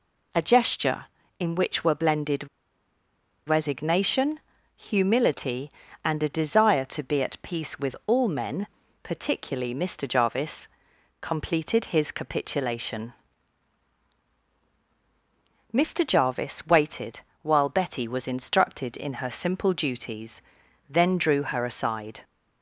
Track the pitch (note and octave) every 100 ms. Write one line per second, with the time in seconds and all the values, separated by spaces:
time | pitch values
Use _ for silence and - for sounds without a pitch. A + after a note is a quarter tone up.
0 | _ _ _ E3+ D#3+ B3 A3+ - C3+ -
1 | - _ _ _ E3+ E3+ F#3 - E3 D3
2 | E3 D3+ D3 C#3+ C#3 _ _ _ _ _
3 | _ _ _ _ D3 D#3 D3+ C3+ D#3 F3
4 | G3 - C#4 D#4 _ _ _ _ - G3+
5 | F#3+ A#3 G#3+ - C#3 B2 C#3+ - - -
6 | D#3+ D#3 D3+ D#3+ D#3 - A3 D3 C3 -
7 | C3 C#3+ C3 - - E3+ D#3 - C3+ -
8 | - B3 A#3+ C#3+ G#2+ D3 G3+ _ _ _
9 | - E3+ - - - B2+ B2 B2+ F3 -
10 | C3 C3 A#2+ B2+ D3+ - - _ _ _
11 | _ _ - D#3+ - E3 - A3+ - D#3+
12 | D3+ - C3+ - - C#3+ B2+ A#2+ - A2
13 | A#2 - _ _ _ _ _ _ _ _
14 | _ _ _ _ _ _ _ _ _ _
15 | _ _ _ _ _ _ _ A#3 D#4 -
16 | E4+ E3+ C3 - C#3 - - E3 D3+ -
17 | A2 - _ _ D3+ D3+ C#3+ F#3+ F3+ -
18 | A#2 B2+ C3 B2+ - - - - B2 -
19 | C#3+ B2+ B2+ - F3 F#3 G3 F3 C#3+ A#2+
20 | - A2 A2+ - _ _ _ _ _ D#3
21 | F3 F3+ D#3+ C#3+ C#3 B2+ A#2+ - B2 A2
22 | G#2+ - - _ _ _